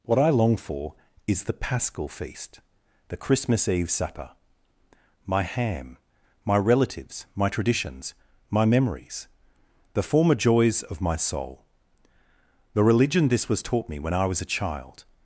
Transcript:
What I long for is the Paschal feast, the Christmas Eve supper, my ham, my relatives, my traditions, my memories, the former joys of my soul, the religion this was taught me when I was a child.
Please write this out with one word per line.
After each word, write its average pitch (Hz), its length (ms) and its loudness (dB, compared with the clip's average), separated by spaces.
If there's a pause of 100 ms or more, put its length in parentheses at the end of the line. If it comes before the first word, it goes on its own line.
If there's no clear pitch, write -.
What 117 140 2
I 147 120 4
long 117 280 4
for 73 380 -8 (320)
is 98 160 0
the - 100 -4
Paschal - 540 -4
feast, - 520 -14 (500)
the - 80 -8
Christmas - 500 0
Eve 90 240 0
supper, - 400 -6 (960)
my 98 180 0
ham, 85 540 -6 (460)
my 101 140 2
relatives, 113 760 0
my 101 140 0
traditions, 95 680 -4 (340)
my 107 160 2
memories, 113 600 0 (680)
the 107 80 0
former 160 320 2
joys 117 480 2
of - 200 -10
my 85 140 0
soul, 65 500 -8 (1080)
the 104 100 4
religion 135 440 4
this 120 200 0
was 107 140 -2
taught - 280 -4
me 76 100 -8
when 80 140 -4
I 92 120 2
was 92 160 -2
a 92 40 -6
child. 71 600 -8 (200)